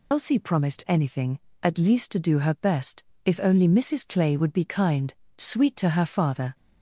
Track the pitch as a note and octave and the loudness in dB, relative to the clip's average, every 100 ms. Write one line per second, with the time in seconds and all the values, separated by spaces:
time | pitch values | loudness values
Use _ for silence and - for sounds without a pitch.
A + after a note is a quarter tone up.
0 | _ D4 - C4+ - D#3+ C#3+ - - E3+ | _ -4 0 -2 0 -2 -2 -4 -2 -2
1 | C#3+ - B2+ C3+ - - F3 E3+ F3 A#3+ | 0 -4 -4 -6 -12 -4 -2 0 2 2
2 | - F#3+ E3 D3+ D3+ D#3 G3+ D3+ C3+ - | 0 -2 0 2 0 -2 -2 -2 -4 -12
3 | _ _ - F3 F#3 F#3+ F3+ G3 C4 C#4 | _ _ -2 0 2 4 4 4 2 -4
4 | - F#3 D#3 C#3+ D#3+ F3+ E3+ - F#3 C#3+ | -4 0 0 0 0 -2 -4 -2 0 0
5 | C3+ - - - - A3 C#4 - F3+ D#3+ | -4 -8 -20 -4 -2 2 0 2 0 0
6 | E3+ - D#3 C3 C3 - _ _ | 0 0 -2 -2 -6 -8 _ _